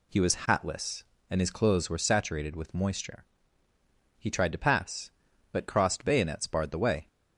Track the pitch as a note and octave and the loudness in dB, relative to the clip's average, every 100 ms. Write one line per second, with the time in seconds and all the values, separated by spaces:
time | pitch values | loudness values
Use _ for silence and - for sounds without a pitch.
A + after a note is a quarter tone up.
0 | _ G#2+ F2+ - - G#2+ D#2+ - - - | _ 2 4 2 2 0 0 -6 -8 -10
1 | - _ _ F#2+ F2 - A2 F#2 D#2 E2 | -16 _ _ 0 0 2 4 4 0 -4
2 | - G#2+ - D#2 D2+ D#2+ D#2 - G2 F#2+ | 2 0 0 -6 -4 -6 -8 -2 -2 -2
3 | - - _ _ _ _ _ _ _ _ | -10 -14 _ _ _ _ _ _ _ _
4 | _ _ G#2+ - F2 E2+ D3 B2+ - - | _ _ -4 0 0 2 0 0 -2 -12
5 | - _ _ _ _ F#2+ - G#2+ F#2 - | -14 _ _ _ _ -6 -2 2 2 0
6 | - C#3+ E2+ - - E2 D#2 D#2+ A#2 D#2 | 0 2 0 -4 -4 -2 -2 0 0 -2
7 | - _ _ | -6 _ _